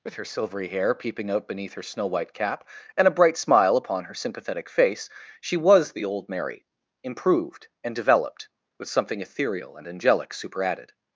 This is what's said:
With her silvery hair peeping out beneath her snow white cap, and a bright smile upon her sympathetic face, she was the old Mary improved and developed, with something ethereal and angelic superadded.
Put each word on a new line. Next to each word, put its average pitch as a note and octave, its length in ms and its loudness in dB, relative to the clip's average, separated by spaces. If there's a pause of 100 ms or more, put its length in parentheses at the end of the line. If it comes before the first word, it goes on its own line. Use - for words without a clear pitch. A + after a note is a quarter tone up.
With - 120 -12
her G#2 100 -8
silvery G2 440 -6
hair G2 260 0
peeping G#2+ 340 -8
out G2+ 180 -2
beneath G2 260 -8
her F#2+ 100 -12
snow G#2 240 -6
white F2 260 -4
cap, - 340 -6 (300)
and F#3+ 100 6
a E3+ 100 4
bright E3+ 200 6
smile A2 400 6
upon F#2+ 280 -2
her F2+ 100 -16
sympathetic G2 520 -8
face, A2+ 420 0 (300)
she - 160 -4
was E3+ 360 4
the G2 140 -6
old G2 220 -6
Mary D2+ 380 -6 (380)
improved B2+ 640 0 (160)
and A#2+ 120 -6
developed, A2+ 520 2 (300)
with - 120 -12
something G#2+ 320 -2
ethereal F2+ 560 -6
and D2+ 100 -16
angelic F2+ 460 0
superadded. - 600 -6 (220)